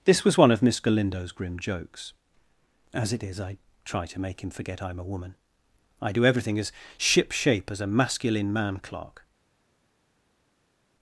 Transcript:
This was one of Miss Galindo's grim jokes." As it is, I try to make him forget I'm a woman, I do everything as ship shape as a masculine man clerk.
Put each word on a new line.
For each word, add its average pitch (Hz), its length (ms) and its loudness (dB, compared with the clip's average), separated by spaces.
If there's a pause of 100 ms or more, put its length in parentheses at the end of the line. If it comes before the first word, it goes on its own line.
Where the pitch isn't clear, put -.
This 185 180 6
was 190 160 4
one 147 120 10
of 110 120 4
Miss 120 180 4
Galindo's 98 500 0
grim 90 300 -8
jokes." - 540 -10 (800)
As 104 180 -2
it 117 100 -4
is, 98 160 -10
I 101 200 -8 (260)
try 90 220 -4
to - 140 -10
make 95 220 -6
him 95 80 -6
forget - 320 -10
I'm 90 160 -8
a 87 60 -10
woman, 92 300 -8 (680)
I 110 120 -4
do 117 120 2
everything 117 340 2
as 104 140 -6 (240)
ship - 360 2
shape 110 380 0
as 101 120 -6
a 101 40 -2
masculine 107 640 0
man 101 280 -2
clerk. - 480 -14 (1800)